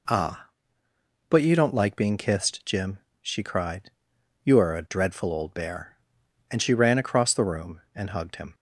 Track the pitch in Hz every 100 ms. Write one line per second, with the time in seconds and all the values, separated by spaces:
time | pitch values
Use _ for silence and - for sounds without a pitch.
0 | - 110 80 - - _ _ _ _ _
1 | _ _ _ 160 156 165 147 120 101 -
2 | 104 104 - 101 - - - 101 95 98
3 | _ _ - - 104 95 87 87 - _
4 | _ _ _ _ - 131 85 82 80 95
5 | 92 - 90 80 78 85 82 85 - _
6 | _ _ _ _ _ 117 - 117 117 127
7 | 123 127 120 - 101 80 87 82 _ -
8 | 95 90 85 - 80 -